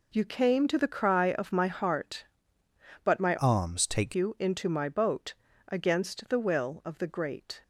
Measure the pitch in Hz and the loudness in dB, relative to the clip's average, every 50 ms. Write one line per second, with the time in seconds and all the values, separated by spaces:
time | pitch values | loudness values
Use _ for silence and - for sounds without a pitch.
0 | _ _ - 220 202 208 - - 254 247 254 269 285 285 - 311 294 277 - - | _ _ -2 -2 -2 -2 0 2 4 4 4 4 2 2 2 0 0 0 -2 0
1 | - 202 190 180 180 185 - - 196 - 196 180 180 185 175 - 208 180 160 139 | 2 2 4 4 4 2 0 -2 -4 -2 0 0 0 0 -2 -2 -2 -2 0 -2
2 | - _ - - - _ _ _ _ _ _ _ _ _ _ _ - - - - | -4 _ -14 -14 -14 _ _ _ _ _ _ _ _ _ _ _ -20 -20 -20 -2
3 | _ 202 - - 190 180 170 - 139 127 113 101 90 85 85 85 - - - - | _ 2 2 4 4 0 2 4 4 4 4 4 2 -2 -2 -4 -4 0 0 -2
4 | 104 - - 185 180 214 226 _ 190 185 185 - - 185 160 151 143 143 139 208 | -2 0 0 -2 -2 -2 -2 _ -2 -2 -2 -2 -2 -2 -2 -2 -2 -2 0 0
5 | 220 214 139 - _ - - _ _ _ _ _ _ - 196 185 - 180 170 175 | 0 0 0 -4 _ -14 -16 _ _ _ _ _ _ -8 -8 -2 0 2 2 2
6 | 196 - - - - _ 254 247 226 196 165 143 123 127 156 - _ 165 156 _ | 0 -4 -8 -14 -6 _ -4 -2 0 0 0 0 0 -2 -6 -8 _ -12 -6 _
7 | 180 160 - 180 165 143 127 - _ - - - _ | -8 -6 -4 -6 -4 -4 -6 -10 _ -16 -18 -16 _